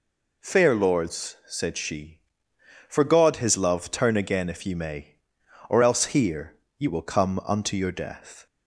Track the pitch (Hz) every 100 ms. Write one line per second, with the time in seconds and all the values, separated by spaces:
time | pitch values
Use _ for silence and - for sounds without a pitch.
0 | _ _ _ _ - 196 170 113 98 87
1 | 82 - - - _ - 85 - - 78
2 | 78 80 _ _ _ _ _ - _ -
3 | 143 160 160 - 113 95 92 87 - -
4 | 120 107 95 98 87 82 98 85 80 73
5 | - _ _ _ _ - - 113 123 123
6 | - 151 104 76 73 _ _ _ 139 82
7 | - - 95 95 - 104 101 98 92 90
8 | 78 - - - _ _